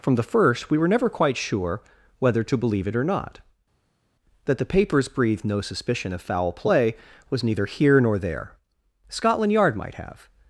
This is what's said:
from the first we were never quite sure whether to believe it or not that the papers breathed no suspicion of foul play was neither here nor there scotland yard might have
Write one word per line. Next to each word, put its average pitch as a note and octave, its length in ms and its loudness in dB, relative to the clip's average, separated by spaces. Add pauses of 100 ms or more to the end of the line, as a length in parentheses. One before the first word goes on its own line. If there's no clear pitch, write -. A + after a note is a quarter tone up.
from C3+ 140 2
the A2+ 80 0
first D#3 480 0
we D#3 80 2
were E3 80 2
never A3+ 240 2
quite C#3+ 260 0
sure F#2+ 460 -4 (340)
whether A2+ 260 2
to C3 140 0
believe G#2+ 300 0
it G2+ 80 -4
or A#2+ 80 0
not F3 360 -4 (1080)
that C#3 120 0
the - 160 -4
papers D#3+ 320 2
breathed A2+ 380 0
no G2+ 160 -2
suspicion G2 520 -6
of F2 80 -8
foul F2+ 300 -2
play C#3 460 0 (340)
was B2 140 -2
neither G#2+ 220 0
here C#3 340 4
nor G#2+ 180 2
there E2 380 -8 (520)
scotland A3 440 0
yard F#3 240 2
might F2+ 180 -10
have - 360 -14 (180)